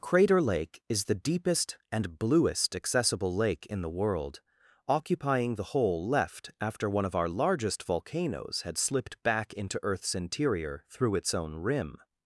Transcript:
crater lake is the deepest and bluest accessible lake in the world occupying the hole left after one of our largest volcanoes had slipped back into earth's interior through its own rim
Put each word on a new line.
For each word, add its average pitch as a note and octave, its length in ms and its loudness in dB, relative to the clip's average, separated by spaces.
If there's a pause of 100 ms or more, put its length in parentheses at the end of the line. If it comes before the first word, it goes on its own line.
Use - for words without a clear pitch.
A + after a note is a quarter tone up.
crater F#3 400 6
lake F2+ 480 0
is G2+ 140 0
the G2+ 180 0
deepest F3 560 -2 (140)
and F#2 260 -2
bluest A2+ 580 2
accessible F#2+ 580 0
lake G2 340 0
in G2 160 -4
the E2 60 -4
world E2+ 520 -2 (460)
occupying C3+ 680 0
the G2+ 220 -4
hole F#2 280 2
left A#2 440 -2 (100)
after G#2+ 300 -2
one G2+ 160 2
of F2+ 80 -2
our E2+ 160 2
largest A#2+ 540 -2
volcanoes F#2+ 800 -4
had E2+ 160 -6
slipped - 420 -2
back A2 320 0
into G2+ 300 -4
earth's G2 320 -2
interior F2 760 -2
through A#2+ 240 0
its F#2 220 0
own D#2+ 220 -4
rim F#2 400 -2 (280)